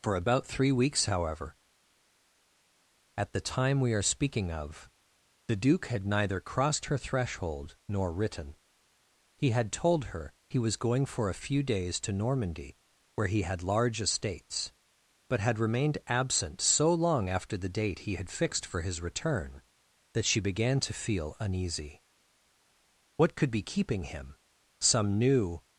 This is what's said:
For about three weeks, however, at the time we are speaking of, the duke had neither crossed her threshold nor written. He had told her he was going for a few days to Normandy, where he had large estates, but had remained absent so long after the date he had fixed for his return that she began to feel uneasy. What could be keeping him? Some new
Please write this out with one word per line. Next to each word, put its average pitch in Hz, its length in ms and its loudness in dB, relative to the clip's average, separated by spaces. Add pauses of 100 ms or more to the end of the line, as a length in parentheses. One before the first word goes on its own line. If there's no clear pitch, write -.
For 104 140 0
about 117 320 2
three 135 240 2
weeks, 131 340 2
however, 80 500 -2 (1600)
at 104 160 -4
the 95 80 -2
time 135 400 2
we 120 100 2
are 104 100 2
speaking 113 480 0
of, 78 400 -8 (560)
the 117 100 0
duke 131 320 2
had 104 180 -2
neither 101 340 2
crossed - 460 -2
her 147 100 0
threshold 85 800 -4 (100)
nor 95 280 0
written. 85 420 -4 (800)
He 139 140 2
had 110 240 0
told 170 320 2
her 82 260 -8 (160)
he - 100 -2
was 113 200 2
going 123 260 2
for 113 240 -2
a - 160 -4
few 143 180 0
days 95 400 -2
to 107 120 -4
Normandy, 98 640 -2 (380)
where 110 120 0
he 101 160 2
had 87 200 -2
large 107 380 2
estates, - 720 -4 (560)
but 123 140 2
had 113 160 2
remained 120 400 2 (100)
absent 123 540 0
so 160 320 6
long 160 340 2
after 92 300 -2
the 90 120 -4
date 104 300 -2
he 98 160 -4
had 90 140 -8
fixed - 340 -2
for - 160 -4
his 82 220 -4
return 85 580 -2 (540)
that 92 120 0
she - 140 2
began 110 400 2
to - 140 -4
feel 82 460 -4
uneasy. 90 600 -4 (1160)
What 160 180 4
could 139 160 2
be 113 140 0
keeping 120 400 -2
him? 69 320 -12 (440)
Some 104 380 4
new 113 440 2 (180)